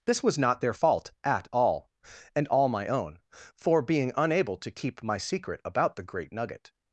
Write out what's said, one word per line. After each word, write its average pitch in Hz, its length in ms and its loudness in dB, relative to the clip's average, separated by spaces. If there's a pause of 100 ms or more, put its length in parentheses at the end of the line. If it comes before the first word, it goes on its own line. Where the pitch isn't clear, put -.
This 240 180 0
was 220 140 2
not 123 240 2
their 120 120 0
fault 113 400 2 (140)
at 127 260 0
all, 101 400 0 (440)
and 147 120 0
all 135 220 2
my 101 180 -2
own, 87 320 -4 (380)
for 165 240 2
being 131 360 0
unable 156 420 0
to - 120 -10
keep - 320 -8
my 107 140 -2
secret 135 480 -6
about 123 320 -2
the 95 60 -10
great 87 300 -10
nugget. 110 380 -10 (220)